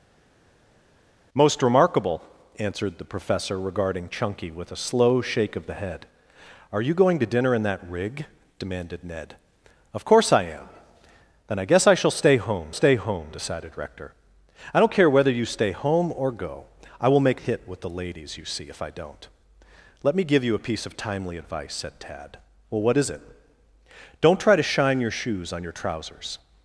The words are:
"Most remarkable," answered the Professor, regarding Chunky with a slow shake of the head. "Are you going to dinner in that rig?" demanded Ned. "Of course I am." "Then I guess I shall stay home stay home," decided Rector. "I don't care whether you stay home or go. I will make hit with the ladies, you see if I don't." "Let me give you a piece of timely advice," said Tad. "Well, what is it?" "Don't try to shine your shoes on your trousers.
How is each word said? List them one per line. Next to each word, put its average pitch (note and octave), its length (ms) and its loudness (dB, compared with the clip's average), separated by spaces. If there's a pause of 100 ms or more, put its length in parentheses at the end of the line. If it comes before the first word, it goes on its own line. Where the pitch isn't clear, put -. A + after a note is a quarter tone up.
(1300)
"Most C#3+ 300 4
remarkable," A#2+ 580 4 (380)
answered G2 380 -4
the F2+ 80 -14
Professor, G2 520 -4
regarding F#2 520 -4
Chunky G2 420 -6
with E2+ 180 -12
a - 160 -10
slow B2 360 2
shake A2+ 340 -4
of E2+ 100 -8
the E2+ 100 -10
head. F2+ 300 -10 (680)
"Are G#2 80 0
you C3+ 120 0
going F3+ 260 4
to A#2+ 60 2
dinner B2 300 2
in A2 80 0
that G2 220 -2
rig?" G2+ 400 -8 (340)
demanded F2+ 460 -8
Ned. D#2+ 320 -12 (560)
"Of G#2+ 100 -8
course A3 300 4
I A2 100 4
am." D#2 240 -12 (800)
"Then G#2+ 100 -4
I F#2+ 60 -4
guess E3+ 240 4
I G3+ 80 8
shall E3+ 160 0
stay C#3 240 4
home F#2+ 380 -4
stay C#3 240 2
home," F#2 380 -4
decided E2 440 -10
Rector. - 380 -12 (580)
"I D#3 60 2
don't A3 140 4
care F3 180 6
whether C3+ 220 6
you A#2+ 140 0
stay G#2 260 0
home D#3+ 400 0
or C3+ 180 -2
go. E2 380 -10 (320)
I A#2+ 80 2
will C#3 120 6
make C3 220 2
hit - 320 -4
with F#2 140 -12
the F#2 80 -8
ladies, E2+ 480 -10
you D#2+ 80 -16
see D2 240 -12
if C#2+ 140 -12
I D2+ 80 -10
don't." D2+ 380 -16 (720)
"Let C#3+ 140 2
me F#3+ 80 0
give C#3+ 180 4
you A#2 120 2
a - 140 -4
piece A2 160 -4
of F#2 120 -12
timely F#2+ 400 -6
advice," D2+ 380 -10
said - 260 -12
Tad. C#2+ 380 -16 (320)
"Well, A2 100 -2
what A#2+ 160 4
is C#3 120 2
it?" D2+ 120 -10 (1000)
"Don't F3+ 200 6
try G#3 160 6
to D3+ 140 -2
shine C3+ 280 2
your A#2 140 -2
shoes F#2 400 -6
on F2 100 -8
your E2+ 100 -10
trousers. - 680 -8 (260)